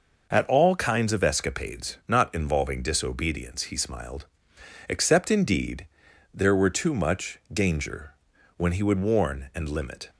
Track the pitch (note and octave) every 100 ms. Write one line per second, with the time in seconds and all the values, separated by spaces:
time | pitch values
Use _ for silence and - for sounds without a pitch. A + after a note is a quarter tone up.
0 | _ _ _ G#2+ - C3 F3+ F#3 - A#2
1 | A2 G#2 D#2 D2 C#2+ - A1 A#1+ - -
2 | - A#2+ - E2 D2 C#2+ C#2+ B1+ B1+ D2
3 | C2 B1+ E2 C#2+ A#1+ A#1 - - - A#1+
4 | A#1 C2+ - _ _ - - - - -
5 | - E3 - G#3+ F2 C#2+ B1 A#1+ - _
6 | _ _ _ - G2 G2 F#2+ - E3+ B2+
7 | D#2 F#2+ - - _ G2+ F#2+ D#2 - -
8 | - _ _ _ _ _ F2 F2+ G2+ G2
9 | G2+ A2 D#2 C2+ C#2 - D2+ D2+ B1+ -
10 | -